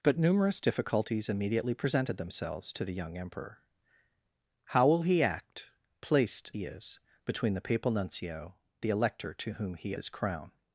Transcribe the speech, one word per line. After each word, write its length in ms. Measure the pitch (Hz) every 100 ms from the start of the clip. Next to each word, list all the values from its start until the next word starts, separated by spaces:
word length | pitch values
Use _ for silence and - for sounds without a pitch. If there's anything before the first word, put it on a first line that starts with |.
But 140 | 156 147
numerous 420 | 165 202 196 -
difficulties 680 | - - - 110 - 110 107
immediately 460 | 101 101 113 120
presented 420 | 120 139 131 127 95
themselves 560 | 87 - 82 80 -
to 120 | - 95
the 80 |
young 240 | 90 82 87
emperor. 400 | 90 - - - _ _ _ _ _ _ _ _ _ _ -
How 200 | - 135
will 140 | 170
he 200 | 165 175
act, 500 | 120 76 _ - - _ _ _
placed, 520 | - 147 113 - -
he 120 | 107
is, 340 | 90 85 - - _ _ -
between 280 | - 113
the 80 | 95
papal 300 | - 113 127
nuncio 640 | 110 90 - 87 80 82 - _ _
the 80 | 110
Elector 420 | 104 113 - 82
to 200 | - 117
whom 220 | 104 98 87
he 200 | 101
his 160 | 92 -
crown? 440 | - 104 82 69 _ _